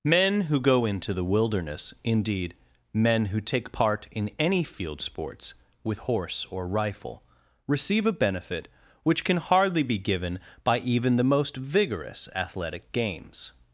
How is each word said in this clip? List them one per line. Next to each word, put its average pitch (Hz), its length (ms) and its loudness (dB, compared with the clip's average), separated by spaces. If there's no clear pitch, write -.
Men 190 380 2
who 151 180 2
go 127 280 6
into 98 260 -2
the 90 100 0
wilderness, 92 680 0
indeed, 104 520 0
men 113 340 4
who 101 140 -2
take 113 320 -2
part 107 380 0
in 104 300 -4
any 175 240 2
field 78 360 -6
sports - 540 -8
with 107 160 -2
horse - 500 -2
or 92 180 -6
rifle, 98 540 -4
receive 196 400 2
a 196 120 -2
benefit 92 480 -2
which 165 200 2
can 180 140 2
hardly 180 460 2
be 117 160 0
given 90 400 -2
by 120 160 4
even 120 380 2
the 123 60 2
most 139 340 0
vigorous 131 760 -2
athletic 87 600 -6
games. 101 580 -6